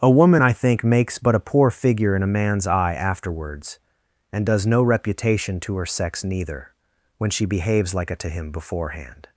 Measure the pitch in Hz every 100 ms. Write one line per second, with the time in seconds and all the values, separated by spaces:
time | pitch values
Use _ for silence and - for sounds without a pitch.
0 | 131 131 175 170 127 - 123 117 117 120
1 | 117 - 120 110 - 143 135 - 127 110
2 | 104 95 98 104 104 101 92 92 87 73
3 | 95 92 92 80 76 73 - - _ _
4 | _ _ _ 104 107 107 104 117 120 113
5 | 104 98 117 107 - 92 - 95 85 -
6 | 87 - 95 92 82 71 - _ _ _
7 | _ _ 107 - 98 98 87 110 90 92
8 | 87 87 85 85 78 80 - 87 78 78
9 | 65 67 -